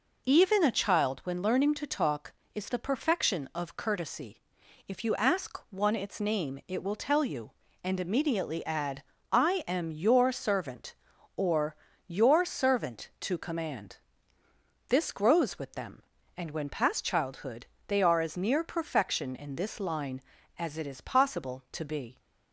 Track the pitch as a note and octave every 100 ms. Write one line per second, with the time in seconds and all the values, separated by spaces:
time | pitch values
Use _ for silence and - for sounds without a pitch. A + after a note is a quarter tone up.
0 | _ _ - C#4+ F#4 G#4+ D#4 - - F3
1 | C3+ C#3 - F3+ G3 B3+ D4 D4 D4 -
2 | D#3+ D3 - _ _ - G3 A#3+ - C4+
3 | - E4+ - F3 C3+ E3+ F3 - - G3
4 | D#3+ - A#2 - _ _ _ - - F#3+
5 | A3+ - A#3 F#4 - - _ F#3+ G#3 A3
6 | G3 - G#3 A3 C#3+ C#3 - F3+ F#3 G#3
7 | - D4 C4+ C3+ A2 _ _ _ F#3 F#3+
8 | F3 A3+ D4+ G#3 A#2+ D#3+ - D#3 C#3+ C#3
9 | _ _ _ A#3 D#4 F#4+ - F3+ E3 D#3
10 | F#3+ B3 B3+ B3 - G3 D#3 B2 - -
11 | _ _ _ - F#3 D#3 D3+ - _ _
12 | - E3+ A#3 D#4+ F4 - C4 B3+ C#3+ A2+
13 | - _ - F3 - E3+ E3 B2 G2+ -
14 | _ _ _ _ _ _ _ _ _ C#4
15 | - - G#3 F4 C#4 - C3+ - A2 -
16 | _ _ _ - D#3+ D3+ D3 - C4 A4+
17 | - F3+ C3+ C3+ C3+ A#2 - _ - G3+
18 | F#3 E3 D#3+ F3+ G3 C#4+ E4 E4+ D#4+ A3+
19 | F#3 - C3 C3 D3 C#3 G#3 - F#3 D#3
20 | C#3 C3 _ - _ - E3+ D#3+ C#3+ C3+
21 | - B3+ C4+ E3+ C3+ B2+ _ - D3 D3+
22 | A#2 - _ _ _